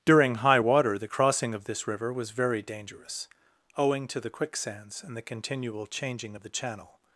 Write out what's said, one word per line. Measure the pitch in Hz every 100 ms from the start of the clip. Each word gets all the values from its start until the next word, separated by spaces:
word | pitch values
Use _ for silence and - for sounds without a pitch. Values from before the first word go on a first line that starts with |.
During | - 156 131
high | 117 135 131
water | 113 139 123 101
the | 107
crossing | - 135 135 123
of | 107 104
this | 107 -
river | 104 117
was | 127 110
very | 110 123 113
dangerous, | 101 107 101 90 - - - _ _ _ _ -
owing | 143 139 131
to | 131
the | 113
quicksands | - 151 - - 104 104 - 180
and | 113
the |
continual | - 113 - 135 123 107 104
changing | - 135 120 110
of | 104
the | 107
channel. | - 127 107 95 _ _